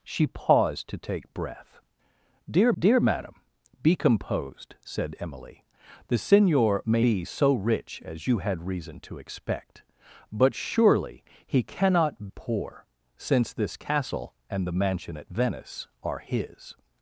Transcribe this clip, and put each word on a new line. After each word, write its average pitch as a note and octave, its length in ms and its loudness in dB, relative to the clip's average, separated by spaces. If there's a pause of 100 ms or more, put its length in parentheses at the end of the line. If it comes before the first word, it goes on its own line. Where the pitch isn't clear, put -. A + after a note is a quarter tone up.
She - 220 0
paused G#2+ 600 2
to - 100 -6
take - 360 -6
breath. - 460 -8 (720)
"Dear G#3 280 4
dear G#3 220 4
Madam, F2+ 360 0 (460)
be E3+ 140 4
composed," G2+ 880 -2
said E2+ 360 -6
Emily: B1+ 440 -12 (440)
"the B2 100 0
Signor D3 680 4
may A2+ 220 2
be A2+ 260 2
so C#3 280 0
rich A2 520 -2
as E2 200 -10
you B2 120 0
had F2 280 -4
reason D#2+ 360 -6
to - 160 -12
expect, - 680 -10 (480)
but A#2+ 220 2
surely G#2+ 720 2 (220)
he B2 180 2
cannot E3 680 0
poor, - 600 -6 (300)
since - 380 0
this - 220 -2
castle C3 580 -4 (160)
and F#2+ 160 -2
the F2 60 -2
mansion F#2 440 -2
at D2+ 120 -12
Venice F#2+ 580 -4 (160)
are C#2+ 160 -4
his. - 560 -6 (280)